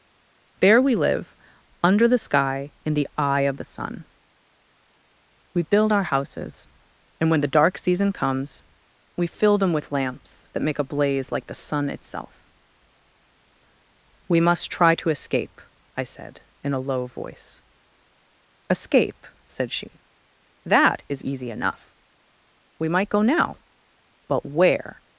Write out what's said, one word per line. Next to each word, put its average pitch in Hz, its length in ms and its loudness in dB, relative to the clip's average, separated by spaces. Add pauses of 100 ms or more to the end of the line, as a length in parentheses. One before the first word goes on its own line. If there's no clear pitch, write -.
(600)
There 214 220 6
we 262 140 2
live 147 400 -2 (480)
under 208 240 4
the 240 100 4
sky, 139 540 -2 (120)
in 156 120 -2
the 147 200 0
eye 139 260 0
of 139 160 0
the - 60 -10
sun. - 400 -10 (1500)
We 175 80 2
build 214 320 2
our 202 120 2
houses, - 640 -4 (540)
and 160 100 2
when 156 120 4
the 139 140 -2
dark 160 220 4
season 190 340 0
comes 135 520 -4 (540)
we 175 80 0
fill 208 300 2
them 190 160 0
with 151 200 -2
lamps 131 600 -6
that - 100 -4
make 147 160 -2
a 143 60 -2
blaze 139 480 -2
like 135 140 -4
the - 160 -12
sun 147 260 -2
itself." - 600 -12 (1800)
"We 170 140 2
must 175 280 2
try 165 260 4
to - 120 -6
escape," - 540 -4 (340)
I 131 80 -4
said, - 380 -16 (200)
in 143 120 -4
a 131 120 -4
low 127 200 -4
voice. - 560 -14 (1080)
"Escape!" - 560 0 (220)
said - 240 -6
she. - 300 -12 (640)
"That 233 420 2
is 135 140 -6
easy 123 300 -6
enough. - 420 -8 (840)
We 160 80 -2
might 185 200 -2
go 208 140 0
now; 269 360 0 (680)
but - 180 -2
where?" 147 580 0 (160)